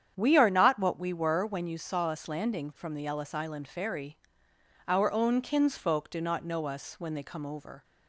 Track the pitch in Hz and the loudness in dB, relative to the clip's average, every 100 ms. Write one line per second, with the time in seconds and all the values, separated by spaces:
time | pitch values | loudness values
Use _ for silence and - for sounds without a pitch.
0 | _ - 233 320 220 185 220 262 190 - | _ 0 6 8 8 8 6 6 0 0
1 | 180 170 160 160 208 196 175 165 - 185 | -4 0 2 2 0 -4 -4 -6 -4 -2
2 | 170 156 - 156 226 202 147 - 165 151 | -2 -4 -6 -4 -2 -4 -6 -8 -8 -6
3 | 147 147 147 151 160 151 143 - 214 165 | -4 -6 -6 -6 -6 -8 -10 -8 -6 -6
4 | 139 - _ _ _ _ _ _ - 185 | -8 -14 _ _ _ _ _ _ -2 2
5 | 208 220 233 247 254 294 285 - 175 156 | 2 2 2 2 2 2 2 2 0 0
6 | - 170 170 170 170 165 147 139 - - | -2 -4 -2 -2 -2 -4 -4 -6 -12 -10
7 | 165 151 139 165 147 147 131 139 _ _ | -6 -6 -6 -8 -8 -8 -12 -18 _ _